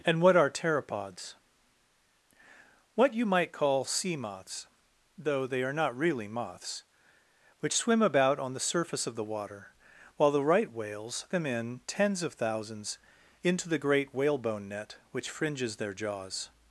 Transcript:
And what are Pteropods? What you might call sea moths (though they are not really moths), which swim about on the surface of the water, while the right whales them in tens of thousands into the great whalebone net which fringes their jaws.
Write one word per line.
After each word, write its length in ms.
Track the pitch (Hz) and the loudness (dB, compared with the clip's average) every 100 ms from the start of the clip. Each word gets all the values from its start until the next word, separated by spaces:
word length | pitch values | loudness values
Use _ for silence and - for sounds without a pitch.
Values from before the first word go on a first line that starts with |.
And 160 | 170 165 | 2 6
what 160 | 180 | 8
are 140 | 175 139 | 8 4
Pteropods? 840 | - 170 147 - 107 98 92 - - _ _ _ _ _ _ _ _ _ _ - - - _ _ | 2 0 0 -2 -6 -6 -12 -16 -18 _ _ _ _ _ _ _ _ _ _ -20 -20 -20 _ _
What 180 | - 262 | 4 4
you 100 | 220 | 4
might 280 | 226 185 160 | 2 2 2
call 340 | - 143 135 | 0 2 2
sea 320 | - - 185 156 | 0 -2 -2 -4
moths 480 | 110 95 95 - - _ _ _ _ | -6 -10 -12 -14 -14 _ _ _ _
(though 300 | - 147 139 | -6 -2 0
they 160 | 131 127 | 0 -2
are 120 | 127 | -2
not 220 | 151 147 | 0 0
really 320 | 120 170 131 104 | 2 0 0 -4
moths), 560 | 113 104 90 - - _ _ _ _ _ _ _ _ | -6 -6 -10 -12 -12 _ _ _ _ _ _ _ _
which 180 | 151 | -2
swim 260 | - - 226 | 0 2 4
about 380 | 208 139 131 143 | 4 6 4 2
on 140 | 135 | -4
the 80 | 131 | -4
surface 480 | - 175 165 - - | -2 -2 -2 -4 -4
of 80 | 113 | -6
the 100 | 107 | -6
water, 480 | 107 101 101 - _ _ - - _ | -6 -8 -12 -18 _ _ -20 -20 _
while 140 | 147 | 4
the 140 | 147 | 4
right 260 | 143 185 208 | 4 2 2
whales 560 | 113 107 104 110 - - | -6 -8 -8 -10 -10 -4
them 140 | 185 | -4
in 360 | 151 117 117 127 | 0 -2 -4 -8
tens 380 | - - 202 190 | -10 0 0 0
of 120 | 156 | -6
thousands 640 | - 113 110 107 107 104 - _ _ _ _ | -4 -2 -2 -6 -10 -10 -12 _ _ _ _
into 260 | 180 180 170 | 0 0 0
the 100 | 160 | -2
great 360 | 143 139 139 | 4 2 2
whalebone 540 | 127 143 143 113 107 101 | 0 0 2 -2 -4 -6
net 300 | 101 107 - _ | -10 -10 -16 _
which 180 | 131 - | -8 -8
fringes 460 | - 156 139 123 | -4 -4 -2 -6
their 180 | 104 107 | -4 -6
jaws. 580 | 98 107 101 95 - - _ _ | -4 -6 -6 -8 -10 -12 _ _